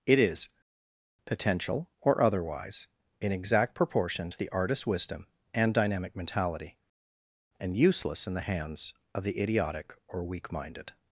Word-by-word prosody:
It 135 +1 +8
is - - +3 0.8
potential 140 - -1
or 140 -3 +4
otherwise, 85 -10 +1 0.3
in 100 -1 -1
exact 95 +1 +3
proportion 85 0 0
to 90 - -12
the - - -4
artist's 95 0 +1
wisdom - - -2 0.3
and 110 0 +3
dynamic 105 -5 +1
mentality, 85 -2 -4 0.8
and 95 0 -4
useless 175 +8 +5
in 95 - -4
the 95 - -3
hands 80 -6 -2 0.2
of 100 - -4
the 100 0 -2
idiotic 95 -8 -1
or 90 -1 -6
weak 90 0 -8
minded. - - -9
95 Hz, 140 wpm, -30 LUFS, 90-110 Hz, 0.8 s, It